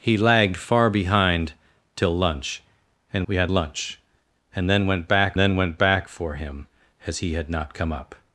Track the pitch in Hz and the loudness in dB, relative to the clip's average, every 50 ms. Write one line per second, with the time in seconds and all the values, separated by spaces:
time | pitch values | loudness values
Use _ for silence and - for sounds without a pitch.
0 | - 123 113 98 107 117 117 113 104 98 90 85 - - 117 120 117 113 101 104 | 2 2 2 4 4 4 6 6 4 2 0 -6 -2 0 2 4 4 4 2 0
1 | 92 92 101 101 95 92 87 85 82 76 - _ _ _ _ _ _ _ _ - | 0 2 2 4 4 4 2 0 -2 -4 -8 _ _ _ _ _ _ _ _ -2
2 | 101 87 85 87 92 85 76 71 - - - - _ _ _ _ _ _ _ _ | 0 0 2 0 0 0 -2 -4 -8 -10 -12 -12 _ _ _ _ _ _ _ _
3 | _ _ - 98 90 - 101 90 90 87 95 92 80 76 - - - - - _ | _ _ -6 -6 -4 -2 -2 -2 0 0 0 0 -2 -2 -8 -10 -10 -10 -12 _
4 | _ _ _ _ _ _ _ _ _ _ - 98 90 92 98 101 98 95 95 92 | _ _ _ _ _ _ _ _ _ _ -6 -4 0 0 2 2 2 0 -2 -2
5 | 85 - 101 98 98 98 - 95 98 98 95 92 92 87 80 - 98 95 98 95 | 0 0 2 2 2 0 2 2 2 2 2 0 0 -2 0 0 2 2 2 0
6 | 85 - - - 87 80 73 73 73 73 71 71 71 _ _ _ _ _ _ _ | -2 -8 -12 -10 -10 -8 -8 -8 -10 -10 -10 -14 -16 _ _ _ _ _ _ _
7 | - - 82 - 95 87 80 82 80 78 82 80 76 - - - 85 82 78 78 | -10 -10 -8 -6 -6 -4 -4 -6 -6 -4 -6 -6 -6 -8 -6 -6 -6 -4 -4 -8
8 | - _ - _ _ _ | -10 _ -20 _ _ _